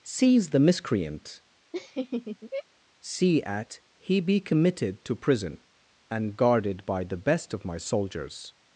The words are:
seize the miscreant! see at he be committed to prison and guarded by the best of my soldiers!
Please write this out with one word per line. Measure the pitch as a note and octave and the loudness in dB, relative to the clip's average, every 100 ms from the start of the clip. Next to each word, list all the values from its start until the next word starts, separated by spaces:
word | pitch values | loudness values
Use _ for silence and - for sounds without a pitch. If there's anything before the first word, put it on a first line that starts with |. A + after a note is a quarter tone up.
seize | - - B3+ B3+ E3+ | -12 2 6 6 4
the | C#3 | 4
miscreant! | D3+ F3 - G#2+ D2+ D2+ - - _ _ _ F#4 - - B3+ A#3+ A3 G#3+ A3 C4+ _ _ _ _ | 6 4 0 -2 -2 -8 -14 -20 _ _ _ -12 -8 -10 -6 -8 -8 -14 -12 -12 _ _ _ _
see | - - F#3 D3+ | -14 0 2 2
at | - G2+ A2+ - _ | 0 -8 -8 -16 _
he | _ - F#3+ | _ -2 -2
be | F3 G3 | 2 0
committed | - D#3 F3 F3+ G#2 F#2+ | 2 2 2 2 -4 -4
to | - | -6
prison | A#2 - B2+ F2+ C#2+ _ _ _ _ _ | -2 0 0 0 -10 _ _ _ _ _
and | A2 G#2+ | -4 -4
guarded | G#2 A#2+ A#2+ G#2 F#2 | 2 4 4 2 -4
by | - F#2+ | -4 -4
the | F2+ F#2 | -4 -4
best | A2+ E3 - | -2 -2 -2
of | G2+ | -8
my | F#2+ E2+ | -6 -8
soldiers! | - A2 G2 E2 C#2 - - _ _ | -2 -2 -2 -6 -10 -14 -20 _ _